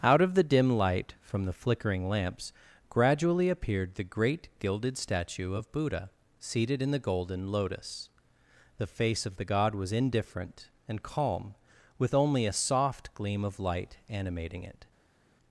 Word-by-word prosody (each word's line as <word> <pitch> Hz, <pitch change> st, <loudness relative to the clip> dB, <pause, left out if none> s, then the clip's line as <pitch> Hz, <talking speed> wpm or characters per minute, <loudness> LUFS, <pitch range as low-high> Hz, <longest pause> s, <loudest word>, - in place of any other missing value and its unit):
Out 140 Hz, +5 st, +9 dB
of 185 Hz, 0 st, +5 dB
the 190 Hz, 0 st, +7 dB
dim 130 Hz, -5 st, +5 dB
light 95 Hz, -3 st, +1 dB
from 100 Hz, -1 st, -3 dB
the 90 Hz, -, -3 dB
flickering 100 Hz, -3 st, -1 dB
lamps 100 Hz, -3 st, -2 dB, 0.4 s
gradually 170 Hz, +9 st, +5 dB
appeared 95 Hz, -, -2 dB
the 105 Hz, -, -4 dB
great 115 Hz, -, 0 dB
gilded 105 Hz, +6 st, -1 dB
statue 90 Hz, -2 st, -3 dB
of 110 Hz, +2 st, -6 dB
Buddha 145 Hz, -, -3 dB, 0.3 s
seated 125 Hz, +4 st, 0 dB
in 135 Hz, -, +1 dB
the 145 Hz, 0 st, +1 dB
Golden 95 Hz, -2 st, -3 dB
Lotus. 100 Hz, -2 st, -3 dB, 0.7 s
The -, -, -2 dB
face 115 Hz, 0 st, 0 dB
of 100 Hz, -, -9 dB
the -, -, -6 dB
god 105 Hz, +1 st, +2 dB
was 95 Hz, +1 st, -4 dB
indifferent 115 Hz, -2 st, -2 dB, 0.2 s
and 110 Hz, -3 st, -6 dB
calm 125 Hz, -7 st, -2 dB, 0.5 s
with 130 Hz, +1 st, +2 dB
only 140 Hz, -5 st, +4 dB
a 100 Hz, -, -1 dB
soft 135 Hz, +5 st, +1 dB
gleam 100 Hz, -1 st, -3 dB
of 100 Hz, -1 st, -5 dB
light 90 Hz, -2 st, -3 dB
animating 90 Hz, -4 st, -6 dB
it. -, -, -17 dB
105 Hz, 155 wpm, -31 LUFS, 95-130 Hz, 0.7 s, Out